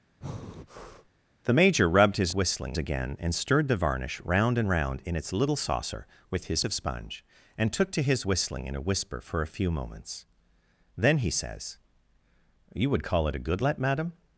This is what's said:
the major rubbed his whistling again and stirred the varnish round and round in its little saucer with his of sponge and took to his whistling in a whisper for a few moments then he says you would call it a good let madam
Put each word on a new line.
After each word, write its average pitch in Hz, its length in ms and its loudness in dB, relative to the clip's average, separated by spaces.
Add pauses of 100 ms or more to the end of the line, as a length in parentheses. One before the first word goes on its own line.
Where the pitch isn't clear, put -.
(1400)
the 120 80 2
major 160 340 6
rubbed 98 300 6
his 90 180 0
whistling 80 440 -2
again 67 420 -2
and 85 160 0
stirred 139 340 0
the 120 80 2
varnish 67 460 -2
round 110 360 2
and 107 100 0
round 69 380 0
in 85 100 -2
its - 160 -4
little 139 240 0
saucer - 500 -4 (220)
with - 180 -4
his - 160 0
of - 100 -2
sponge - 520 -6 (320)
and 110 160 2
took 196 180 0
to 160 120 -2
his 131 220 2
whistling 67 440 -2
in 67 80 -4
a 69 60 -4
whisper 85 380 -2
for 80 220 -4
a 78 60 -2
few 90 240 -2
moments - 540 -8 (680)
then 147 220 4
he 95 140 0
says - 460 -6 (1000)
you 113 160 2
would 90 100 2
call 80 260 2
it 71 80 -2
a 67 40 -4
good 90 220 -2
let 139 180 0
madam 139 340 -2 (240)